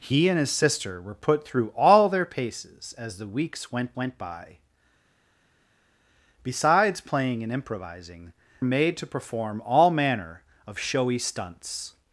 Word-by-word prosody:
He 145 Hz, +7 st, +3 dB
and 180 Hz, -3 st, +2 dB
his 140 Hz, -3 st, 0 dB
sister 150 Hz, -12 st, +1 dB
were 100 Hz, +4 st, -13 dB
put 150 Hz, +8 st, 0 dB
through 120 Hz, -4 st, -3 dB
all 205 Hz, +1 st, +8 dB
their 190 Hz, -2 st, 0 dB
paces 130 Hz, -9 st, -9 dB
as 115 Hz, -5 st, -11 dB
the 110 Hz, -1 st, -11 dB
weeks 150 Hz, +10 st, -6 dB
went 125 Hz, 0 st, -5 dB
went 130 Hz, 0 st, -6 dB
by; 85 Hz, 0 st, -13 dB, 1.8 s
besides 165 Hz, +10 st, +3 dB
playing 130 Hz, -5 st, -2 dB
and 115 Hz, -, -7 dB
improvising 90 Hz, -8 st, -10 dB, 0.3 s
made 150 Hz, +7 st, +2 dB
to -, -, -8 dB
perform 115 Hz, -5 st, -7 dB
all 170 Hz, +3 st, +6 dB
manner 125 Hz, -, -1 dB, 0.2 s
of -, -, -15 dB
showy 125 Hz, -2 st, -1 dB
stunts. 90 Hz, -7 st, -7 dB
125 Hz, 140 wpm, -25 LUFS, 105-150 Hz, 1.8 s, all